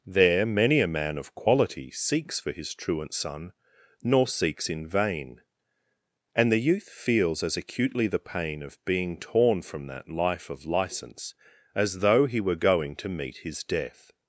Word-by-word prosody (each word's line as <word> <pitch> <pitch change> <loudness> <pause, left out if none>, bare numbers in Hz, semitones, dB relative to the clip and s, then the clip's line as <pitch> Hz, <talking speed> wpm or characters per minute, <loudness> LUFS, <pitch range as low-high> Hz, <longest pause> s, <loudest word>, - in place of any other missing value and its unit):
There 95 0 +5
many 115 +7 +4
a - - +4
man 75 -2 -3
of 70 - -10
quality 65 -2 +2
seeks 150 - -1
for - - -5
his - - -8
truant 75 -1 -4
son, 80 +5 -5 0.5
nor 130 +1 +4
seeks - - -1
in 80 -1 -6
vain; 80 - -2 0.9
and 115 0 +4
the 110 - +5
youth 175 - +1
feels 110 -10 +1
as - - -1
acutely 120 -3 -1
the - - -1
pain 80 -5 -6
of 70 - -16
being 90 -2 -1
torn 115 -5 +3
from 70 -4 -10
that 65 -1 -12
life 85 +1 -2
of - - -10
licence - - -3 0.4
as 100 -2 0
though 105 +8 +6
he 120 -4 -2
were 95 -4 0
going 80 -4 +2
to 100 - -7
meet 70 -8 -7
his - - -7
death. - - -5
90 Hz, 170 wpm, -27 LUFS, 80-115 Hz, 0.9 s, though